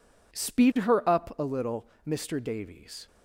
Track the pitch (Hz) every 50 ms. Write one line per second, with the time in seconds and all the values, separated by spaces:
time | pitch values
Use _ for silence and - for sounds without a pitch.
0 | _ _ _ _ _ _ _ - - - - - 240 254 - 254 185 226 233 208
1 | - 175 175 165 - - - - 147 135 135 131 120 117 117 113 - _ _ _
2 | _ 151 156 147 - - 165 139 120 127 113 110 101 90 85 76 - - - -
3 | - _ _ _